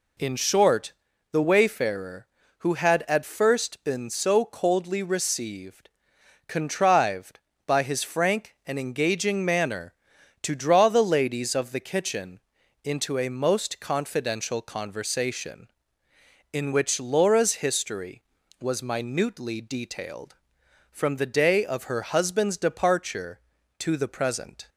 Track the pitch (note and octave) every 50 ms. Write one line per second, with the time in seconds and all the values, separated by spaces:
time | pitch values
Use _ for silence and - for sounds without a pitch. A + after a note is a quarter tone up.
0 | _ _ _ - C#3+ C3+ C3 B2 - - - G3 G3+ F3+ B2 A2 - - _ _
1 | _ _ _ _ _ _ - D#3 D3+ D#3+ F#3 G3+ A3+ G#3 - - B2+ A2 G2+ G2
2 | F#2+ F#2 F2+ F#2 - _ _ _ _ _ _ _ - E3+ E3+ C#3 E3+ E3+ E3+ E3
3 | - - D3+ D3+ C#3+ - - - G#3+ A3 A#3+ A3+ - - - _ _ D3+ C3 B2
4 | B2 A#2 - - - F#3+ G3+ G#3+ A#3 - - - - F3 F3+ F#3 E3+ F3 F#3+ G3
5 | G3 F3 F#3 F#3 - - - - A#2+ A2 G#2 F#2+ F#2 F#2+ - _ _ - _ _
6 | _ _ _ _ _ - _ _ _ - - E3+ D#3 D3 - - G3 F#3+ F#3 E3
7 | B2+ G#2 G2 F#2 F#2 - _ - _ _ _ _ _ - C3+ C#3 C#3 C3 C#3 B2+
8 | - - - E3 E3+ F#3 G#3 A3 - - _ _ _ - C3+ C#3 C3 B2+ B2+ C#3+
9 | D3+ E3+ G3 F3 - G#3 G3+ G3 F#3+ F3+ F3 F3 E3+ C#3 A2 F#2 E2+ F2+ _ _
10 | _ _ _ _ _ _ _ _ - - D3+ C3 C3 D3+ E3+ F3+ G#3 A3+ G#3 A#3
11 | A3+ F#3+ E3 C#3+ C3+ B2+ A#2+ A#2+ A#2+ A#2+ - C3+ B2+ A#2+ B2+ B2+ _ - - F#3+
12 | F#3 - - G#2+ F#2 F#2 F2+ G2 _ _ _ _ _ _ _ _ _ C#3+ C#3+ D3
13 | - - C#3 C3 B2+ B2+ B2+ B2+ C#3 D#3+ G3 G#3+ - - - _ - - D3 C#3+
14 | D3 - - D#3 B2 A#2+ A2+ A2 - - B2 A2+ - - - G#2+ G#2+ G#2 G2 G#2+
15 | G#2 - - B2+ B2 B2+ A#2+ - - - A1+ - - _ _ _ _ _ _ _
16 | _ _ _ _ _ _ _ _ _ _ - D3 C#3+ C#3 C3+ C#3 C#3+ - - -
17 | C3 A#2+ C3+ D#3 F3 G3+ A3 A3+ A#3 G#3 - - - C#3 - - - - A2 G2
18 | F#2 F2+ - - _ _ _ _ _ _ _ _ - B2+ B2+ A#2+ B2+ B2 A#2+ A#2
19 | A#2+ A#2+ B2+ D#3+ G#3 A#3+ - - B2+ A#2 A2+ A2+ A2+ A2 C3 B2 A#2+ _ - -
20 | F2+ E2+ D#2 - - _ - _ _ _ _ _ _ _ _ _ _ _ _ -
21 | - D3 C#3+ C3 C#3 B2+ - D3 D3 E3 F#3 G3+ - - B2+ B2+ - - B2+ A#2
22 | A2 - - E3 F3+ F3+ F3+ G#3+ G#3 G#3 F3 - - D#3+ - - - F3+ F3+ F3
23 | - - - G2+ F2+ F2 F2+ _ _ _ _ _ _ _ _ _ - E3 D#3+ C#3+
24 | C3+ - - - C#3 C3 A#2 - - - - - - _ _